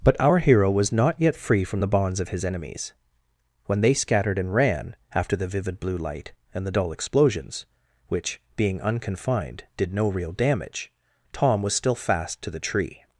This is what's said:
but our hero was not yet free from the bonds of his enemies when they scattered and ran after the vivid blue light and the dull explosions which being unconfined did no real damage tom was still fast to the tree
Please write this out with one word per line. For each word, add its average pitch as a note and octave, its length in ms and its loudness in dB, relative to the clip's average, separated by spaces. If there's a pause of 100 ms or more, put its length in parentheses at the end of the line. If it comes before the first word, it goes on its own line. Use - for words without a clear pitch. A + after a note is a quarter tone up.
but - 160 4
our D#3 200 4
hero G#2 320 6
was G2+ 200 2
not A#2+ 280 2
yet D#3+ 160 2
free G2+ 280 0
from F#2+ 200 -2
the G2 60 2
bonds G2 320 0
of F2+ 100 -4
his F#2 160 -6
enemies F2 480 -8 (720)
when G2+ 160 0
they B2 120 6
scattered G2+ 440 0
and F#2 160 -2
ran G#2+ 420 0 (180)
after F#2 220 0
the F#2 120 -4
vivid F#2 320 -4
blue F#2 180 -4
light D2+ 340 -8 (220)
and F#2+ 120 -4
the F#2+ 60 -4
dull F2+ 240 0
explosions G#2+ 720 0 (420)
which - 320 -4 (160)
being G2 260 0
unconfined G#2 840 -4 (100)
did F#2 180 -2
no G#2+ 140 0
real F2 240 -2
damage A2+ 600 -2 (400)
tom A2+ 300 2
was G2+ 120 -2
still B2 220 0
fast - 460 -4
to - 80 -8
the D#2+ 100 -10
tree - 420 -4 (180)